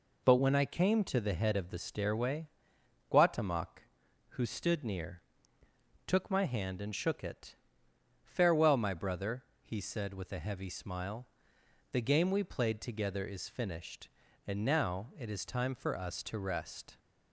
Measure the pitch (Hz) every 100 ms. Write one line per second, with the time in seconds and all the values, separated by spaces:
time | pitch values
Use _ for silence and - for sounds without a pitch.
0 | _ _ - 127 135 139 143 - 190 220
1 | 196 123 104 85 107 101 90 90 - -
2 | 101 110 123 151 156 _ _ _ _ _
3 | _ 135 175 - 101 85 85 - - _
4 | _ _ _ - 120 - 175 170 131 92
5 | 82 87 _ _ _ _ - _ _ _
6 | - 185 - 190 175 120 95 92 104 107
7 | 165 - 87 - - - _ _ _ _
8 | _ _ _ - 175 160 156 135 104 87
9 | 98 87 98 127 _ _ _ 107 - 110
10 | 101 95 92 92 87 92 95 - 98 90
11 | 92 110 127 _ _ _ _ _ _ 131
12 | 113 147 180 196 196 - 117 107 - 107
13 | 101 95 90 98 - - 110 82 - -
14 | - _ _ _ - 98 113 156 101 90
15 | 117 196 113 104 - 123 127 131 160 117
16 | 90 - - 110 95 85 - - - -
17 | _ _ _